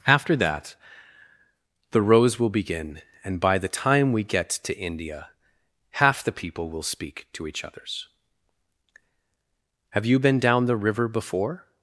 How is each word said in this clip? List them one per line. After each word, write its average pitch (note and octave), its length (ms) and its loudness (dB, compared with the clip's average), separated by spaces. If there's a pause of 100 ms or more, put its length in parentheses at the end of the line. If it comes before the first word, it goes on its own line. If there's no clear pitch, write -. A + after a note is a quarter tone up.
After C#3+ 280 2
that, D#2 400 -2 (1160)
the A2+ 100 4
rows A2+ 380 6
will A#2 100 2
begin, E2 520 -4 (220)
and F#2+ 160 -4
by F#2+ 180 4
the F#2 100 -4
time C#3 460 0
we A2 100 0
get F#2+ 260 -2 (140)
to - 140 -6
India, E2 520 -8 (640)
half C#3 300 2
the A2+ 100 -2
people E2+ 380 -8
will D#2+ 120 -8
speak - 500 -10
to D#2+ 140 -10
each - 180 -10
others. - 440 -14 (1800)
"Have G#2 160 -2
you C3 120 4
been C3+ 200 2
down B2 280 2
the A#2+ 100 0
river G#2+ 320 0
before? A2+ 600 -4 (140)